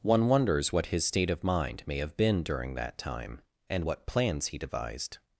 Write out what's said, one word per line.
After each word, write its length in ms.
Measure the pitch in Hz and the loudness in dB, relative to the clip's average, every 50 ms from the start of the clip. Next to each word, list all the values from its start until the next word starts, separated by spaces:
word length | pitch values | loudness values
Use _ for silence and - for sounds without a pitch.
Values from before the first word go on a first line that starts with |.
One 260 | - 104 113 113 113 | 4 4 4 6 6
wonders 460 | 120 131 139 131 101 78 73 71 - - | 6 4 4 4 4 2 2 0 2 0
what 140 | 87 80 | 0 0
his 180 | - - 85 - | 2 0 0 0
state 260 | - - 95 92 87 | 2 2 2 2 2
of 140 | 87 80 - | 0 0 0
mind 400 | 92 92 85 73 62 60 - - | 0 2 2 0 -2 -4 -8 -8
may 120 | - 73 | -6 -4
have 180 | 69 73 76 - | -4 -4 -4 0
been 280 | - 107 110 107 90 | 2 4 4 4 2
during 320 | 80 - 73 65 62 65 65 | 0 -2 -4 -4 -4 -6 -4
that 220 | 62 60 60 - | -6 -6 -6 -8
time, 460 | - - 71 62 58 57 53 57 - _ _ _ _ _ _ | -8 -8 -6 -6 -6 -8 -10 -12 -14 _ _ _ _ _ _
and 160 | 95 92 | -4 -2
what 240 | 82 80 76 - _ | -2 -2 -4 -4 _
plans 420 | - - 123 127 113 78 71 - - | -2 0 0 0 2 0 -2 -4 -6
he 100 | - 71 | -6 -8
devised. 600 | 78 - - 58 60 57 55 64 - - - - _ _ _ | -8 -6 -6 -6 -6 -6 -8 -8 -10 -12 -12 -16 _ _ _